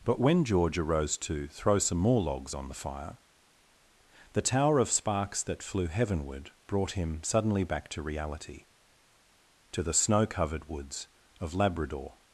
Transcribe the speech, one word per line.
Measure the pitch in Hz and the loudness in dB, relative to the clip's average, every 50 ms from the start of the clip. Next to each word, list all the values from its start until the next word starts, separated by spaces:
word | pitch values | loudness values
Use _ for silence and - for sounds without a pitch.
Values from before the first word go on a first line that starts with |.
| - | 2
But | 117 117 - | 0 2 4
when | 123 139 170 180 156 | 4 6 6 4 4
George | 117 101 90 85 82 78 87 | 4 4 4 4 4 2 0
arose | 80 78 82 78 76 76 - - | 0 2 2 2 2 0 -2 -4
to | - - 82 73 71 | -4 -6 -4 -6 -6
throw | 71 - - - 110 101 | -8 -12 -2 2 2 4
some | 98 - - 95 | 4 2 0 2
more | 85 90 113 127 117 | 2 4 4 4 4
logs | 87 76 67 65 67 - - | 2 0 -4 -4 -6 -8 -8
on | 71 67 | -8 -8
the | 67 69 | -10 -10
fire, | - - 71 69 71 71 - 113 - _ _ _ _ _ _ _ _ _ _ _ _ _ _ _ _ _ _ _ - - - | -8 -8 -8 -8 -8 -10 -12 -14 -16 _ _ _ _ _ _ _ _ _ _ _ _ _ _ _ _ _ _ _ -20 -20 -4
the | - 104 | -4 -2
tower | - - 123 131 143 151 156 | 0 2 2 4 4 6 6
of | 135 113 - | 4 4 4
sparks | - - - 110 104 98 101 98 - - - | 0 0 0 0 0 0 -2 -2 -4 -6 -4
that | - 87 - | -4 -6 -6
flew | - - - 98 90 | -8 -4 -2 -2 -2
heavenward | 82 78 107 123 104 98 78 71 69 67 69 73 - _ _ _ | 0 0 0 0 2 0 -2 -2 -6 -10 -12 -12 -16 _ _ _
brought | - 101 98 95 - | -4 -2 -2 -2 -2
him | - 98 85 80 80 78 80 | -2 -4 -4 -4 -4 -6 -6
suddenly | - - 110 104 110 104 98 92 | 0 0 2 2 2 2 2 0
back | 80 78 73 - - | 0 -2 -6 -6 -8
to | - 82 | -12 -8
reality | 73 78 76 76 76 76 73 78 - - 69 - - _ _ _ _ _ _ _ _ _ _ _ _ _ _ _ _ _ _ _ _ _ | -6 -6 -6 -4 -6 -6 -8 -10 -12 -16 -16 -18 -20 _ _ _ _ _ _ _ _ _ _ _ _ _ _ _ _ _ _ _ _ _
to | - - | -6 -4
the | 80 82 80 | -2 0 0
snow | - - - 107 104 110 | 2 4 4 6 4 4
covered | - - 95 85 76 78 76 - | 2 2 -2 0 0 -2 -6 -6
woods | - 80 71 69 69 - - - _ _ _ _ _ _ - | -8 -10 -10 -8 -10 -12 -14 -14 _ _ _ _ _ _ -8
of | - 78 82 | -8 -6 0
Labrador. | 92 101 101 85 82 78 69 76 69 67 - - _ _ _ | 2 2 2 2 -2 -4 -4 -4 -8 -8 -12 -16 _ _ _